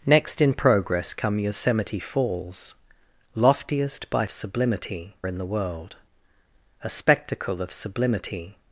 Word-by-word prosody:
Next 150 +2 +5
in 140 -2 +6
progress 100 -9 +3
come 105 -1 -2
Yosemite 105 0 0
Falls, 90 -3 -4 0.6
loftiest 140 +3 +2
by - - +1
sublimity 100 -4 -3
in 95 -1 -5
the 95 - -5
world, 90 -4 -5 0.9
a - - -5
spectacle 95 -2 +2
of 90 -1 -5
sublimity. 100 -4 -3
105 Hz, 110 wpm, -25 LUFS, 90-125 Hz, 0.9 s, in